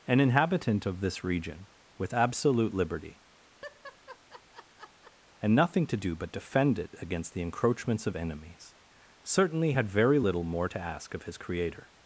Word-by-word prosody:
An 125 0 +5
inhabitant 140 - +3
of 95 -2 -4
this 95 -2 -3
region, 90 0 -4 0.3
with - - -6
absolute 120 -1 +2
liberty, 90 -3 -4 2.2
and 105 +1 +4
nothing 170 +4 +4
to 120 - -2
do 90 -5 -4
but 85 -1 -9
defend 135 +5 +1
it - - -7
against 85 -1 -6
the 90 - -4
encroachments 115 +5 -1
of 100 - -2
enemies, 80 0 -10 0.5
certainly 165 -5 +2
had 130 -6 +1
very 120 +9 +5
little 95 -9 +1
more 85 +2 -2
to 90 - -6
ask 85 -4 -9
of - - -7
his - - -11
Creator. 85 -2 -6
100 Hz, 150 wpm, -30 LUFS, 85-130 Hz, 2.2 s, An